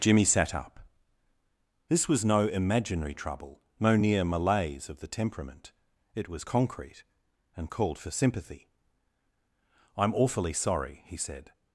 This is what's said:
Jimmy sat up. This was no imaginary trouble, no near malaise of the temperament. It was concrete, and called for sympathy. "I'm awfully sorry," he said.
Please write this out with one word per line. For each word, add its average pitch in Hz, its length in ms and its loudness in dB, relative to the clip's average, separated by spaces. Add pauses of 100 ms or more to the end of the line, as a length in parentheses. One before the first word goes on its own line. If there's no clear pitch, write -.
Jimmy 107 240 6
sat 87 300 2
up. - 260 -10 (1080)
This 170 180 2
was 127 160 2
no 107 240 4
imaginary 95 640 0
trouble, 71 480 -10 (180)
no 110 200 4
near 107 280 4
malaise 85 640 0
of 73 100 -14
the 80 80 -12
temperament. 80 640 -8 (420)
It 110 140 -8
was 82 160 -10
concrete, - 640 -4 (520)
and 82 140 -8
called 87 280 -2
for - 120 -12
sympathy. 117 580 -4 (1300)
"I'm 104 180 2
awfully 110 380 2
sorry," 73 540 -2
he 87 100 -12
said. - 360 -10 (220)